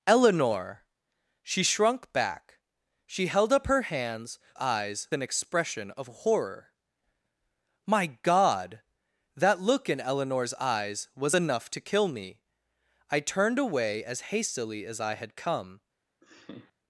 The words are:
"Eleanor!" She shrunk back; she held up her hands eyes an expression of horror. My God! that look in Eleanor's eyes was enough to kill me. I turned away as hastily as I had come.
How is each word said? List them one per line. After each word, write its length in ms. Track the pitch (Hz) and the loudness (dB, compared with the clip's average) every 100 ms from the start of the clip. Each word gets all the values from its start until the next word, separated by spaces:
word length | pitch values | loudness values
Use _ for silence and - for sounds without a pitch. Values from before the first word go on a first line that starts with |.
| - | 6
"Eleanor!" 800 | 240 240 175 123 101 92 98 _ _ _ _ _ _ | 8 8 6 2 0 -4 -14 _ _ _ _ _ _
She 180 | - - | -6 0
shrunk 500 | 180 - 220 254 - | 0 4 2 2 -2
back; 480 | 135 107 85 _ _ _ _ _ _ | 0 0 -4 _ _ _ _ _ _
she 220 | _ - 175 | _ -4 0
held 260 | 190 214 | 2 4
up 140 | 277 269 | 2 2
her 160 | 269 | 0
hands 560 | 220 147 120 113 113 - _ | 0 -4 -4 -6 -12 -16 _
eyes 540 | - 131 110 104 104 - | -6 -2 0 -2 -8 -6
an 120 | 143 | -6
expression 680 | 127 - - 170 160 - 101 | -2 -6 -2 -2 -2 -6 -10
of 160 | 117 127 | -12 -14
horror. 680 | 117 220 208 104 95 - _ _ _ _ _ _ _ _ _ _ _ - | -6 0 0 -2 -10 -20 _ _ _ _ _ _ _ _ _ _ _ 0
My 320 | 208 175 120 | 2 0 -2
God! 600 | 175 180 185 98 90 113 _ _ _ _ _ | 2 4 4 2 -6 -14 _ _ _ _ _
that 240 | - 180 180 | 2 2 4
look 300 | 190 269 - | 2 0 0
in 100 | 135 | -2
Eleanor's 540 | 123 139 135 131 120 | 0 -2 0 -2 -2
eyes 540 | - 131 110 104 101 - | -2 -2 -2 -2 -8 -12
was 200 | - 143 | -4 0
enough 380 | 180 165 120 - | 2 2 -2 -4
to 100 | 147 | -14
kill 280 | - 202 202 | -2 0 0
me. 320 | 120 95 - _ _ _ _ _ _ _ | -2 -10 -16 _ _ _ _ _ _ _
I 100 | 147 | -2
turned 400 | 147 190 208 247 | -2 0 0 2
away 420 | 262 139 110 107 | 0 0 0 -2
as 320 | 113 123 - | -6 -10 -4
hastily 500 | 214 226 - 110 107 | -4 -4 -4 -6 -6
as 140 | 95 113 | -8 -6
I 160 | 107 | -6
had 220 | 107 110 - | -6 -10 -8
come. 460 | 175 147 92 95 _ _ _ _ _ - - 98 - _ | -4 -4 -6 -16 _ _ _ _ _ -20 -18 -18 -20 _